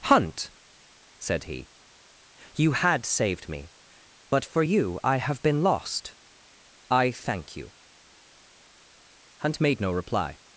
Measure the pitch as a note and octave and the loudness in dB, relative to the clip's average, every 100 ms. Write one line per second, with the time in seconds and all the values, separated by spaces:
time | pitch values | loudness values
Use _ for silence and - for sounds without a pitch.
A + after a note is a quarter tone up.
0 | - C4+ F2 - - - - - - - | 6 4 4 -6 -12 -14 -20 -20 -20 -20
1 | - - - E2+ - C2 C2 - - - | -20 -12 -2 -2 -2 -10 -10 -20 -20 -20
2 | - - - - - - D#3 C3 F3+ D3+ | -20 -20 -20 -20 -10 0 2 2 0 0
3 | A2 - G#2+ F2 - D2+ D2 - - - | -2 0 0 -2 -6 -10 -12 -20 -20 -20
4 | - - - C#3 - D#3+ D#3+ G#3 G2+ F2 | -20 -20 -2 -2 0 0 2 2 0 0
5 | B2+ C3+ B2 C#3+ D#3 D3 F#3 A2+ - - | 0 0 -2 0 2 2 2 0 -2 -8
6 | - - - - - - - - - B2+ | -10 -18 -20 -20 -20 -20 -20 -20 0 2
7 | B2+ A#2+ - G2+ D#2 - A#1 - - - | 2 0 -4 -4 -6 -12 -14 -18 -20 -20
8 | - - - - - - - - - - | -20 -20 -20 -20 -20 -20 -20 -20 -20 -20
9 | - - - - D3+ D#3 D3 C3 F#2+ F2+ | -20 -20 -20 -6 -4 0 0 2 0 0
10 | - G#2+ D2+ - - | 0 -2 -2 -8 -20